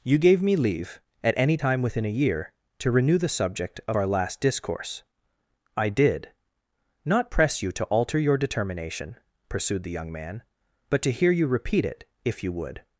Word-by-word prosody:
You 140 Hz, +3 st, +4 dB
gave 180 Hz, +4 st, +7 dB
me 200 Hz, 0 st, +4 dB
leave, 100 Hz, -, -2 dB, 0.2 s
at 115 Hz, -, +4 dB
any 150 Hz, +6 st, +4 dB
time 130 Hz, -4 st, +1 dB
within 115 Hz, -2 st, -1 dB
a 105 Hz, -, -1 dB
year, 135 Hz, +5 st, 0 dB, 0.3 s
to 130 Hz, -, 0 dB
renew 130 Hz, +8 st, +5 dB
the 175 Hz, -2 st, 0 dB
subject 95 Hz, -6 st, -3 dB
of 110 Hz, -1 st, 0 dB
our 100 Hz, -2 st, +2 dB
last 95 Hz, -2 st, -1 dB
discourse." 135 Hz, -2 st, -2 dB, 0.7 s
"I 110 Hz, -1 st, +2 dB
did." 140 Hz, +8 st, +2 dB, 0.7 s
"Not 235 Hz, +9 st, +2 dB
press 155 Hz, -7 st, +3 dB
you 95 Hz, -2 st, -3 dB
to -, -, -3 dB
alter 120 Hz, +8 st, +1 dB
your 145 Hz, -2 st, +3 dB
determination," 95 Hz, -, -4 dB, 0.3 s
pursued 95 Hz, -3 st, -2 dB
the 90 Hz, -, -8 dB
young 80 Hz, -1 st, -7 dB
man, 80 Hz, +9 st, -10 dB, 0.5 s
"but 140 Hz, -, +2 dB
to 135 Hz, -, +3 dB
hear 175 Hz, +9 st, +4 dB
you 165 Hz, -4 st, +2 dB
repeat 125 Hz, -2 st, 0 dB
it, -, -, -8 dB, 0.2 s
if -, -, -3 dB
you 90 Hz, -, -2 dB
would. 85 Hz, -1 st, -8 dB
125 Hz, 185 wpm, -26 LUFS, 95-145 Hz, 0.7 s, gave